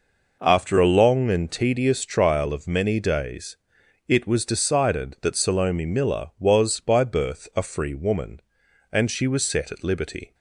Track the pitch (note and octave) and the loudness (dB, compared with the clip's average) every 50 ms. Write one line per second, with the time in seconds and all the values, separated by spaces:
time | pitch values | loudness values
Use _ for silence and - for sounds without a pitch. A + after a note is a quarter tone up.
0 | _ _ _ _ _ _ _ _ - E2+ F2+ F#2 - - G2 F#2+ F2+ F2+ F2+ G2 | _ _ _ _ _ _ _ _ 4 4 4 4 2 2 2 4 4 6 6 6
1 | A2 A#2+ B2+ C3 B2+ A#2 G2 F2 E2+ E2 - - A#2+ B2 B2 A#2 B2+ C3 B2+ - | 6 6 4 2 0 0 0 0 -2 -4 -4 -2 -2 -2 0 0 0 0 0 -2
2 | - - - A#2 F#2+ E2 D2+ D2 D2 D2 D2 D2 - F2+ F2 F2+ F#2+ G#2+ G#2+ A2+ | -4 -4 0 2 4 4 4 2 0 -2 -4 -6 -4 -2 -2 0 0 0 -2 0
3 | G2+ F#2+ D#2+ D2 C2+ A#1+ B1 - - - - _ _ _ _ _ _ _ _ _ | 0 0 -2 -2 -4 -8 -10 -12 -14 -16 -18 _ _ _ _ _ _ _ _ _
4 | _ - B2 B2 - G2+ A#2 A2+ - - A2+ - - - D3 C#3+ C#3 A#2+ F2+ D2 | _ 0 0 0 2 0 -2 -2 0 -4 -4 -4 -2 0 0 0 2 0 0 -2
5 | C2 C2+ C#2 _ - E2+ - - - G#2+ F#2 F#2+ F#2 F#2 F2+ E2+ E2 D#2+ F#2 B2+ | -6 -8 -12 _ -4 -4 -2 -2 -2 0 0 0 0 0 0 -2 -2 -2 -2 -2
6 | C#3 A2+ C#2 G#1+ A#1+ - _ _ F#2+ G2 G#2 G#2+ A2+ A2 - - _ - A2+ A#2+ | -2 -2 -4 -4 -6 -12 _ _ 2 4 4 4 4 2 -2 -6 _ 2 2 2
7 | C3 A#2+ F#2 D#2+ C#2 C2 - - - - _ F#2+ F#2 - - - D2+ C#2+ C#2 C2+ | 2 2 0 -2 -2 -2 -6 -12 -18 -6 _ -6 -6 -4 -6 -6 -4 -4 -6 -4
8 | E2 G#2 A2 E2+ B1+ G#1+ A1 - _ _ _ _ _ _ _ _ _ _ - G#2 | -2 -2 -2 -2 -4 -10 -14 -20 _ _ _ _ _ _ _ _ _ _ -2 -2
9 | A#2 A2+ - - B2+ C3 C3 C#3 - - - D#2 C#2+ - - - - F2+ F#2+ E2 | -2 0 -2 -4 -2 -2 0 -2 -2 -2 -2 -4 -4 -4 -12 -6 -4 -4 -2 -2
10 | D#2 - - - - _ _ _ | -4 -8 -8 -14 -14 _ _ _